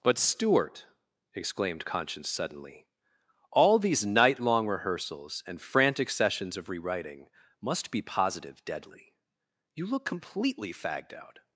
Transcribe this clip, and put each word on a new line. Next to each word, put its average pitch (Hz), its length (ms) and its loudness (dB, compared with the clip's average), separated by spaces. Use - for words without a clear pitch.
"But, 127 140 4
Stuart," - 680 2
exclaimed 87 500 -4
Conscience 80 420 -6
suddenly, 73 600 -8
"all 190 260 6
these 170 280 2
night 120 340 6
long 117 280 4
rehearsals 82 800 -6
and 87 160 -10
frantic 135 480 2
sessions 98 480 0
of 90 120 -10
rewriting 85 600 -6
must 135 300 -4
be 110 100 0
positive 90 640 -4
deadly. - 520 -10
You 160 100 -6
look 262 200 -4
completely 175 680 -4
fagged 76 400 -6
out." - 280 -18